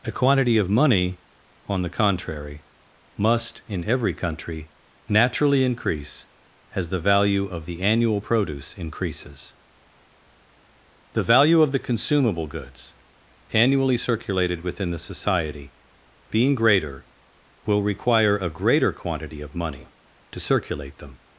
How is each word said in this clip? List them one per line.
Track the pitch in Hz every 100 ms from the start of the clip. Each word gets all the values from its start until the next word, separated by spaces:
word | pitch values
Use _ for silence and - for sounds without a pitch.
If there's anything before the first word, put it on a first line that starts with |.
A | 117
quantity | - 127 135 123 110
of | 92
money, | 107 147 98 90 90 _ _ _ _ -
on | 95
the | 90
contrary, | - 104 92 - 76 73 73 - _ _ _ _ -
must | 107 117 - - -
in | 95
every | 90 127 110
country | 82 87 76 - 80 76 _ _ _ -
naturally | 104 123 - 147 139
increase | 127 117 101 78 73 - - _ _ _ _
as | - 85
the | 90
value | 92 101 101 98
of | 98 87
the | 80 85
annual | 95 113 117 104
produce | - 117 87 71 -
increases. | - 82 - 90 71 - 71 - _ _ _ _ _ _ _ _ _ _ _ _ _ _ _ _
The | 113
value | 95 120 151 165
of | 151
the | 135
consumable | - 117 - 147 123 85 78
goods | 80 69 - - - _ _ _ _ _
annually | 110 123 135 135 123
circulated | - 117 - 95 90 85
within | 87 - 90
the | 85
society | - 92 - 92 78 71 71 _ _ _ _ _ _
being | 110 131
greater, | 131 113 101 76 69 - _ _ _ _ _ -
will | 104
require | 101 98 - 113 107 101
a | 90
greater | 78 101 151 120
quantity | - 90 78 76 73
of | 73 76
money | 82 71 - _ _ _ _
to | 92
circulate | - 131 - 76 69 -
them. | 71 67 _